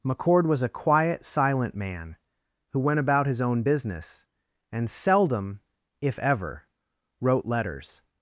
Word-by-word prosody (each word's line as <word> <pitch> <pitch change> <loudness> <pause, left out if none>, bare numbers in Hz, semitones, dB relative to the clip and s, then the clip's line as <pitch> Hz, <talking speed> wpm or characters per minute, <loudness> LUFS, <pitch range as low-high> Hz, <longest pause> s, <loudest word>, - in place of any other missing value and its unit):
McCord 170 +7 +3
was 155 -5 +1
a 125 - 0
quiet, 160 +4 +1
silent 135 -5 +1
man, 90 -5 -9 0.5
who 135 - -2
went 150 +3 +2
about 140 0 +2
his 130 -2 -1
own 120 -1 0
business, 115 - -3 0.5
and 115 0 -4
seldom, 120 - +2 0.4
if 140 -5 -3
ever, 125 - -2 0.5
wrote 130 -2 +1
letters. 110 - -5
130 Hz, 130 wpm, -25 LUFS, 110-145 Hz, 0.5 s, McCord